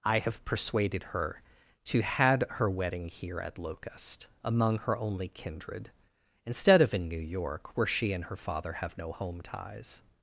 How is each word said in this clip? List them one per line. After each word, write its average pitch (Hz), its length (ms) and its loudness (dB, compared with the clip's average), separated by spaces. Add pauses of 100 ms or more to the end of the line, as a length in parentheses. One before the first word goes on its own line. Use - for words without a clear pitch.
I 110 160 2
have - 260 -2
persuaded 104 580 2
her - 380 -4 (440)
to 120 160 2
had 131 480 4
her 107 200 0
wedding 90 380 -2
here 87 320 -8
at 85 180 -8
Locust, - 680 -6 (160)
among 113 360 2
her - 180 0
only 101 300 -2
kindred, 92 640 -10 (540)
instead 180 360 8
of 131 120 6
in 90 140 0
New 82 120 -4
York, 80 580 -4
where 117 100 4
she 104 260 0
and 87 120 -4
her - 100 -8
father 82 380 -4
have - 240 -6
no 82 140 -6
home 87 320 -6
ties. 104 600 -10 (220)